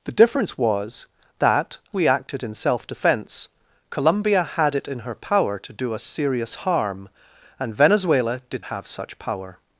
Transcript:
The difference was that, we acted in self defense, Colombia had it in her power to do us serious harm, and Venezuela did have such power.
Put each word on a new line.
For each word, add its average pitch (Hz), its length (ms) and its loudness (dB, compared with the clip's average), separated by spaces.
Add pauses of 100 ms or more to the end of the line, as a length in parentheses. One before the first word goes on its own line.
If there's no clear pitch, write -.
The 147 60 -4
difference 226 460 4
was 107 480 -2 (320)
that, 131 400 0 (160)
we 185 120 0
acted 135 380 0
in 107 100 -6
self 127 320 0
defense, - 640 -2 (420)
Colombia 185 680 2
had 147 200 2
it 135 120 -4
in 131 120 -6
her 113 160 -6
power 120 420 0
to - 140 -14
do 113 220 -4
us 107 100 -6
serious 131 520 -2
harm, 101 520 -2 (500)
and 117 160 -4
Venezuela 139 760 4
did - 160 -6
have 101 240 -8
such - 300 -10
power. 95 420 -8 (180)